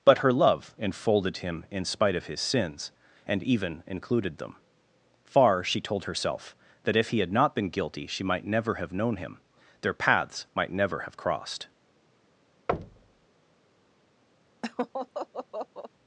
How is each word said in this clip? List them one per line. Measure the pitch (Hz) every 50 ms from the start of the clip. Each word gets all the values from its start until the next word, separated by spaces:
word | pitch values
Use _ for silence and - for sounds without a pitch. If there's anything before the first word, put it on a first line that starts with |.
| _
But | 139 131 -
her | - 131 123
love | 135 170 127 87 71 - - - -
enfolded | 110 95 - - - 117 104 104 90 92 87
him | - - 90 82 80 82 -
in | 101 95 90
spite | - - - 107 101 90
of | 82 -
his | - 76 -
sins, | - - - 127 98 82 73 76 - - _ _ _ _ _ _ _
and | - 101 98 -
even | 127 127 104 98 85 80 78 -
included | - 95 92 - - 123 117 101 90 73 -
them. | - 50 50 - _ _ _ _ _ _ _ _ _ _ _ _ _
Far | _ - 143 131 113 95 90 90
she | - - 110
told | - - 107 98 -
herself | - - - - 82 69 - - - - _ _ _ _ _ _
that | 113 101
if | 110 113 -
he | 120 110
had | 92 85 95
not | 117 139 - -
been | 120 104 90
guilty | - 98 85 73 - 73 73
she | 87 - - 98
might | 95 92 90 -
never | 101 107 113 113 113 98
have | - 90 76 87
known | 95 110 120 110
him, | 87 82 58 53 - _ _ _ _ _ _ _ _
their | - 101 90
paths | _ - 143 120 92 71 - - - - _ _
might | - 87 -
never | - 98 101 95 85 69
have | - - -
crossed. | - - 90 78 - - - - - - _ _ _ _ _ _ _ _ _ _ _ _ _ _ _ _ _ _ _ _ - - - - - - - _ _ _ _ _ _ _ _ _ _ _ _ _ _ _ _ _ _ _ _ _ _ _ _ _ _ _ _ _ _ _ _ - 226 - - 240 _ _ 269 262 _ _ - - _ _ 226 262 _ - 214 269 _ _ - - - _ _ _